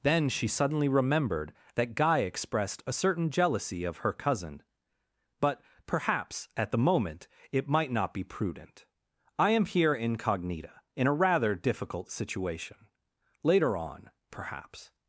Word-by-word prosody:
Then 150 0 +4
she 120 - 0
suddenly 145 +5 +1
remembered 135 - +2 0.2
that 120 -1 -1
Guy 160 +1 +4
expressed 100 +2 -2
a 130 - -2
certain 170 +2 +1
jealousy 135 - +1
of 85 -2 -4
her - - 0
cousin. 90 - -3 0.8
"But - - +1 0.2
perhaps - - -2
at - - -2
the - - +1
moment - - +2 0.2
it 135 +1 0
might 155 -2 +2
not 115 - -1
be 95 - -5
prudent. - - -8 0.5
I 200 - +5
am 220 -2 +4
here 170 -5 +4
incognita, 100 - -3
in 130 +1 +3
a 145 - +4
rather 165 - +4
difficult 90 - -4
situation. 90 -3 -6 0.6
Later 165 - +5
on, 80 -2 -9 0.2
perhaps." - - -11
135 Hz, 140 wpm, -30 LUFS, 100-155 Hz, 0.8 s, I